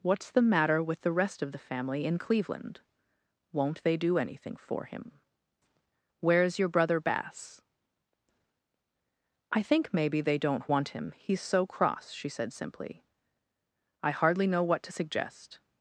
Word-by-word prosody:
"What's 190 +2 0
the 255 - +5
matter 160 -9 +5
with 165 +1 -4
the 175 - +1
rest 185 -1 0
of 140 - -5
the 140 - -11
family 130 +2 -4
in 165 +2 0
Cleveland? 210 0 -2 0.7
Won't 145 +2 -1
they 165 -1 +3
do 170 +1 +2
anything - - -4
for - - -7
him? - - -14 1.0
Where's 175 +1 +4
your 195 -2 +2
brother 170 -1 +3
Bass?" 155 - -4 1.9
"I 225 - +3
think 300 +5 +2
maybe 155 -3 +1
they 150 -1 +1
don't 145 -2 -1
want 140 -1 +2
him, - - -9
he's 190 -2 -2
so 185 -1 +2
cross," - - -1
she - - -7
said - - -6
simply. - - -10 1.0
"I 150 - +1
hardly 170 +6 +3
know 175 -2 +2
what 170 -2 +1
to 185 - -12
suggest 175 -4 -6
170 Hz, 150 wpm, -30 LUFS, 155-185 Hz, 1.9 s, the